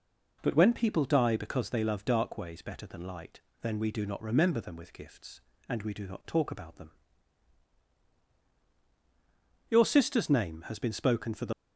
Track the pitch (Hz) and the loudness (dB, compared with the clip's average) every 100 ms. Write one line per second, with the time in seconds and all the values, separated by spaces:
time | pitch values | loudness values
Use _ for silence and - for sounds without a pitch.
0 | _ _ _ _ 143 143 202 233 220 165 | _ _ _ _ 0 6 4 4 0 0
1 | 135 139 120 113 - 131 110 117 110 104 | 2 2 2 0 -2 -4 -2 0 0 -2
2 | - 117 110 - 85 85 - 98 101 90 | 0 0 0 -4 -10 -10 -12 -12 -12 -10
3 | 90 90 82 - _ _ 113 107 110 107 | -10 -10 -14 -20 _ _ -6 -2 -2 -2
4 | 101 98 110 123 180 135 95 85 85 - | -4 -4 0 2 2 0 -6 -12 -14 -14
5 | 76 - - - _ _ - 113 104 104 | -16 -16 -20 -20 _ _ -8 -6 -4 -6
6 | 95 92 - 165 151 101 82 - 78 _ | -8 -10 -2 0 0 -6 -12 -16 -20 _
7 | _ _ _ _ _ _ _ _ _ _ | _ _ _ _ _ _ _ _ _ _
8 | _ _ _ _ _ _ _ _ _ _ | _ _ _ _ _ _ _ _ _ _
9 | _ _ _ _ _ _ _ 226 233 285 | _ _ _ _ _ _ _ 4 6 4
10 | - 247 - 127 90 80 - 110 117 - | 4 0 4 2 2 -6 -8 -4 -4 0
11 | 131 120 - 107 104 - _ | 2 2 -2 -6 -6 -8 _